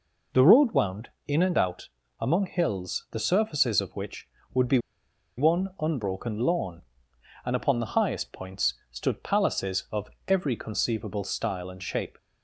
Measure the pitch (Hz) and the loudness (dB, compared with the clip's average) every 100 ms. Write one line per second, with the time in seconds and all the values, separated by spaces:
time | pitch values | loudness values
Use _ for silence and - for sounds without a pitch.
0 | _ _ _ 131 139 247 247 151 98 98 | _ _ _ 6 8 8 8 2 0 -4
1 | - _ - 147 185 143 92 90 - _ | -12 _ -2 0 2 2 0 -2 -16 _
2 | _ _ 120 175 196 - 151 95 90 - | _ _ 0 0 0 0 0 0 -4 -10
3 | - 110 - 190 220 147 127 101 98 - | -6 -6 0 0 0 -2 0 0 -4 -6
4 | 101 - - _ _ 131 127 127 - _ | -6 -8 -18 _ _ 0 2 2 0 _
5 | _ _ _ - 151 175 190 - 156 147 | _ _ _ 0 2 2 -2 -2 -2 0
6 | 101 95 120 107 131 175 95 85 - _ | -2 -4 -4 -2 0 0 -4 -10 -20 _
7 | _ _ - - - 123 - 120 117 226 | _ _ -20 -12 -6 -2 0 0 0 0
8 | 190 98 - - 95 98 - - _ - | 0 -2 -8 -10 -10 -4 -4 -4 _ -4
9 | 139 113 - 208 175 - 98 92 - 107 | -2 -2 -2 0 0 -2 -4 -4 -4 -6
10 | 101 - - 190 156 117 - 104 - 113 | -6 -18 -2 0 0 -4 -4 -4 -2 -2
11 | 104 101 98 - 110 92 92 92 - 120 | -2 -4 -4 -4 -4 -4 -6 -8 -4 -4
12 | 98 - _ _ | -4 -10 _ _